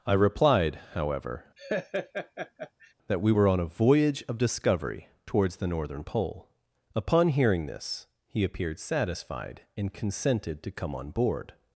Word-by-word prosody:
I - - +2
replied, 100 - +5
however, 70 -4 -4 1.6
that - - 0
we 110 +1 +5
were 105 -2 +6
on 95 -1 +4
a 85 - -1
voyage 140 - +4
of 120 -2 -4
discovery 120 -2 0 0.2
towards 95 -2 +1
the 95 - -3
northern 75 -4 -4
pole. - - -4 0.5
Upon 170 +1 +4
hearing 115 - +3
this 70 - -7 0.2
he 105 - -2
appeared 90 -4 -3
satisfied - - -4
and 100 -1 -4
consented 100 - -2
to 100 - -7
come 90 -6 -6
on 70 +3 -8
board. - - -1
100 Hz, 140 wpm, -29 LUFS, 80-115 Hz, 1.6 s, were